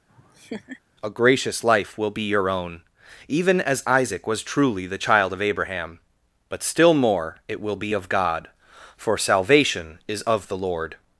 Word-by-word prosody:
A 105 Hz, -, -6 dB
gracious 125 Hz, +4 st, +2 dB
life 115 Hz, -2 st, +2 dB
will 105 Hz, -1 st, -3 dB
be 110 Hz, +1 st, -6 dB
your 105 Hz, -2 st, 0 dB
own, 90 Hz, -2 st, -5 dB, 0.5 s
even 185 Hz, +2 st, +2 dB
as 135 Hz, -6 st, -1 dB
Isaac 130 Hz, -1 st, +1 dB
was 110 Hz, -2 st, -2 dB
truly 120 Hz, -11 st, -1 dB
the 95 Hz, +1 st, -7 dB
child 100 Hz, -3 st, +3 dB
of 95 Hz, -, -8 dB
Abraham; 90 Hz, -5 st, -4 dB, 0.5 s
but -, -, -10 dB
still 165 Hz, +1 st, +5 dB
more 105 Hz, -, 0 dB
it -, -, -8 dB
will 105 Hz, -1 st, -5 dB
be 105 Hz, +2 st, -4 dB
of 95 Hz, -3 st, -4 dB
God; -, -, -1 dB, 0.5 s
for" -, -, -2 dB
Salvation 95 Hz, -, +3 dB
is 105 Hz, -1 st, -5 dB
of 110 Hz, -4 st, -1 dB
the -, -, -6 dB
Lord." 90 Hz, -4 st, -6 dB
105 Hz, 160 wpm, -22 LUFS, 95-120 Hz, 0.5 s, still